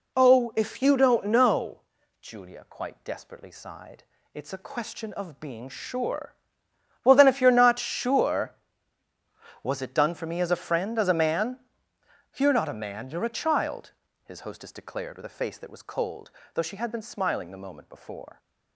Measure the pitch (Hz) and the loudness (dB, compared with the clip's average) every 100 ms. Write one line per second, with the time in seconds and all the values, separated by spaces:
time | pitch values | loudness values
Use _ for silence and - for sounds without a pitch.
0 | _ - 254 254 233 220 214 - 269 269 | _ 4 8 6 4 -2 -2 0 2 4
1 | 262 233 202 233 247 147 87 - _ _ | 4 4 4 4 4 4 -2 -10 _ _
2 | _ _ - 110 90 78 - - 90 - | _ _ -14 -14 -12 -16 -18 -10 -10 -8
3 | - - - - 95 - 95 85 95 - | -10 -10 -10 -16 -16 -16 -14 -14 -16 -18
4 | _ _ _ 151 - 190 - - 214 - | _ _ _ -14 -12 -14 -8 -8 -8 -10
5 | 214 - 185 139 147 113 127 - - 254 | -10 -8 -10 -10 -10 -10 -12 -12 -8 -4
6 | 190 87 - _ _ _ _ _ _ _ | -4 -4 -8 _ _ _ _ _ _ _
7 | 247 262 277 262 254 247 247 240 - - | 6 8 8 8 4 8 6 4 -6 -6
8 | 247 269 101 92 107 _ _ _ _ _ | 0 2 2 0 -4 _ _ _ _ _
9 | _ _ _ _ - - 117 135 127 139 | _ _ _ _ -20 -8 -4 -4 -2 2
10 | 151 165 160 170 175 175 - 170 202 226 | 2 0 -6 -4 -2 -2 0 -2 0 0
11 | 185 165 156 165 233 254 _ _ _ _ | 0 2 2 0 -4 -6 _ _ _ _
12 | _ _ _ - 285 254 156 110 104 101 | _ _ _ 0 2 2 0 -6 -8 -8
13 | 127 160 226 - 320 277 107 55 - _ | -8 -6 -6 -4 0 0 0 -6 -12 _
14 | _ _ - 90 110 101 95 - - 107 | _ _ -18 -12 -12 -12 -14 -14 -10 -8
15 | 85 85 104 - 117 - - - - - | -8 -10 -14 -6 -8 -6 -16 -16 -10 -6
16 | 104 80 - - - - 165 190 233 226 | -6 -6 -16 -20 -10 -6 -6 -6 -8 -8
17 | 214 - 185 120 87 95 95 76 - - | -10 -6 -4 -4 -8 -12 -12 -14 -18 -20
18 | - 87 - - _ _ _ | -14 -14 -14 -20 _ _ _